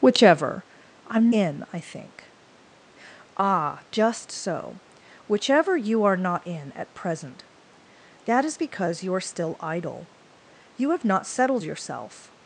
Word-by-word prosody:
"Whichever 195 Hz, -, +7 dB, 0.4 s
I'm 230 Hz, 0 st, +4 dB
in, 195 Hz, -10 st, +1 dB
I 175 Hz, -, -7 dB
think." -, -, -17 dB, 1.0 s
"Ah, 190 Hz, -6 st, +1 dB
just 225 Hz, +1 st, 0 dB
so. -, -, -6 dB, 0.5 s
Whichever 285 Hz, -, +3 dB
you 225 Hz, -6 st, +1 dB
are 200 Hz, -2 st, +5 dB
not 180 Hz, -2 st, -2 dB
in 155 Hz, -6 st, -10 dB
at -, -, -11 dB
present. 160 Hz, -7 st, -8 dB, 0.8 s
That 245 Hz, +4 st, +3 dB
is 310 Hz, 0 st, -3 dB
because 185 Hz, -, -4 dB
you 185 Hz, 0 st, -3 dB
are 190 Hz, -, 0 dB
still 170 Hz, -3 st, -5 dB
idle. 165 Hz, +1 st, -7 dB, 0.7 s
You 270 Hz, +6 st, 0 dB
have 345 Hz, -6 st, -2 dB
not 190 Hz, -3 st, +2 dB
settled 255 Hz, -1 st, +1 dB
yourself!" -, -, -10 dB
195 Hz, 130 wpm, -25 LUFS, 170-240 Hz, 1.0 s, Whichever